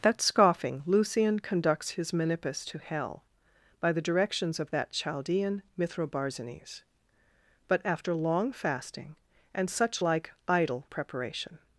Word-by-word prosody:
That 215 +1 +5
scoffing 175 - +5
Lucian 215 +2 +4
conducts 170 -7 +1
his 170 -2 -4
Menippus 165 -4 -1
to 160 - -8
hell 155 -1 -6 0.6
by 170 - +4
the 165 0 -1
directions 175 -1 +1
of 155 -2 -5
that 150 - -2
Chaldean 185 +8 -1 0.2
Mithrobarzanes, 140 -8 -5 0.8
but - - +3
after 175 - -1
long 165 +9 +1
fasting, 155 - -5 0.4
and 185 -1 -1
such 230 -2 +1
like 165 -2 +1 0.2
idle 155 -8 +2
preparation. 125 -5 -6
165 Hz, 120 wpm, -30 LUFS, 155-190 Hz, 0.8 s, That